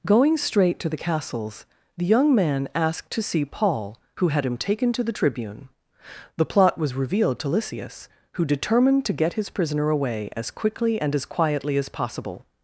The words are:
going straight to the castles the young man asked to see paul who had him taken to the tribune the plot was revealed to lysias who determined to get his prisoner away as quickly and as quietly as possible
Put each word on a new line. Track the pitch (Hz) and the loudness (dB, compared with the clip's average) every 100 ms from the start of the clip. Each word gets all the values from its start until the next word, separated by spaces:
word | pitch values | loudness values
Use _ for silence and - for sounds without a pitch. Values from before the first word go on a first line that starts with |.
going | - 214 294 311 | 4 6 6 2
straight | - 208 180 - | 2 4 2 2
to | 160 | -4
the | |
castles | 147 175 160 - 117 110 - - _ _ - | -4 -2 -2 -2 -6 -6 -10 -20 _ _ -6
the | |
young | 175 226 294 | 2 4 6
man | 240 165 139 139 | 4 4 0 -2
asked | 165 160 170 - | 0 0 -2 -6
to | - | -6
see | - 165 | -2 -2
paul | 143 - 202 127 101 110 _ | -2 0 0 0 -6 -12 _
who | - 175 | -2 0
had | 147 | 2
him | 127 123 | -2 -4
taken | - 220 240 | -4 0 0
to | 240 | 0
the | 226 | -4
tribune | 220 156 120 107 113 127 _ _ _ - - - - | 0 0 0 -8 -10 -16 _ _ _ -20 -20 -18 -4
the | |
plot | 160 202 185 - | 2 6 4 4
was | 151 | -4
revealed | 127 131 196 180 117 | -2 -2 0 0 0
to | 143 | -2
lysias | 180 - 113 113 - - _ _ | -2 -2 -8 -10 -14 -20 _ _
who | - | -4
determined | 156 147 - 233 254 269 269 | 0 0 2 4 4 4 0
to | |
get | 156 160 | 0 0
his | 220 202 | -2 -6
prisoner | - 156 147 151 | -4 -2 0 0
away | 151 135 110 107 - | 0 0 -2 -6 -6
as | 110 | -8
quickly | - 214 - 233 220 | -4 -4 0 -2 0
and | 151 | 0
as | 139 | -2
quietly | - - 160 147 147 139 | -4 -2 0 0 0 -2
as | 135 | -2
possible | - 123 - 107 92 - _ | -6 -6 -6 -8 -12 -16 _